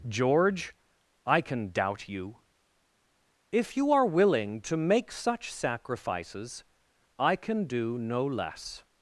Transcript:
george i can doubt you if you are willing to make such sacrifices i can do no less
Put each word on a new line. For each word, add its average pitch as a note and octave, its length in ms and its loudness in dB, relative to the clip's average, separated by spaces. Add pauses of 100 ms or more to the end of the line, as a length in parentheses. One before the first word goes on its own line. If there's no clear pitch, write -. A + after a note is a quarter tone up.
george D3 680 0 (500)
i D#3 160 4
can A2+ 320 -4
doubt G2 360 -2
you G2 300 -8 (1120)
if A3 240 0
you C#4+ 160 4
are C4+ 140 8
willing C#3 560 4
to D#3+ 160 -4
make F3+ 340 2
such - 420 -4
sacrifices A2+ 1120 -6 (540)
i D3+ 160 4
can G#3+ 300 -2
do A#2+ 340 -2
no A#2+ 260 -2
less G#2 600 -6 (180)